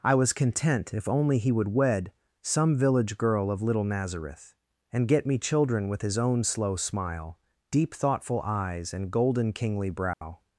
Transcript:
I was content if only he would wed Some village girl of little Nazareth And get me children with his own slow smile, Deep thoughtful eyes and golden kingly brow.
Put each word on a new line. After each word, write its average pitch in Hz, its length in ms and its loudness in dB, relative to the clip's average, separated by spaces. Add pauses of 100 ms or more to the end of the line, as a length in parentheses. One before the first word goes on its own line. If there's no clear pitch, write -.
I 135 120 4
was 131 180 4
content 127 640 0
if 107 160 -4
only 139 300 2
he 123 120 2
would 110 160 2
wed 104 460 2 (280)
Some 156 360 2
village 123 400 2
girl 104 340 2
of 98 100 -2
little 110 220 2
Nazareth 90 720 -4 (400)
And 120 160 0
get 147 160 2
me 135 120 0
children 117 520 0
with 101 120 -4
his 104 160 -2
own 120 260 0
slow 101 340 -2
smile, 85 600 -6 (320)
Deep 160 240 0
thoughtful 127 500 -2
eyes 92 500 -4
and 95 180 -6
golden 117 400 2
kingly 101 380 -2
brow. 87 500 -6 (200)